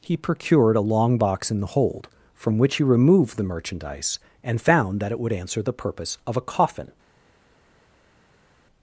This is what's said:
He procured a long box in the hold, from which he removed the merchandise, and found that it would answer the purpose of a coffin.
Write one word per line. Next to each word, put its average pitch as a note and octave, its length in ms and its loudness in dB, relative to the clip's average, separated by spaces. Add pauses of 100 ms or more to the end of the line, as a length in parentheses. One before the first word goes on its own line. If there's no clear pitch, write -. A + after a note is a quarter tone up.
He E3+ 140 -2
procured C3+ 580 2
a G#2 120 2
long A2+ 320 2
box G2 320 0
in G#2+ 80 -2
the G2 180 -4
hold, B2 300 -2 (260)
from A2 240 -2
which C3+ 200 0
he D#3 60 0
removed C3 540 4
the A2+ 60 -4
merchandise, D#2+ 760 -8 (240)
and A#2 160 -4
found A2 420 2
that G2+ 120 -4
it A#2 80 -8
would A2+ 120 -4
answer F#2 300 -6
the A2+ 140 -4
purpose - 400 -8 (100)
of A#2+ 120 -4
a - 80 -6
coffin. - 460 -2 (1900)